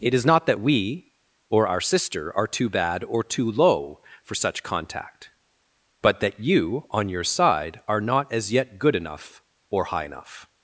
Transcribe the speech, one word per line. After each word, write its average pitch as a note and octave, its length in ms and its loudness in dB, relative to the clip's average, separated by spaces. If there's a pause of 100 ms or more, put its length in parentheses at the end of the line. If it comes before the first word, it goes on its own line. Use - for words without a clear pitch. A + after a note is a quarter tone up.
It B2 140 2
is A#2+ 100 2
not E3 220 4
that G#2+ 120 2
we, B2 540 0 (380)
or A2 180 4
our F2+ 140 0
sister, F2 540 -2
are G#2+ 120 2
too A#2+ 220 -2
bad F2+ 340 -2
or A2+ 200 -2
too A2+ 280 -2
low G#2 500 2 (220)
for - 100 -12
such - 300 -4
contact; - 680 -8 (720)
but G#2 180 4
that G2+ 180 -2
you, A#2+ 540 0
on G#2 160 0
your F2+ 160 -4
side, E2 640 0
are G#2+ 120 0
not C3 320 -2
as G#2+ 200 -4
yet A#2+ 260 -2
good C#3 160 4
enough E2 480 -8 (280)
or F#2+ 160 0
high D#2 200 -4
enough." C#2 440 -16 (160)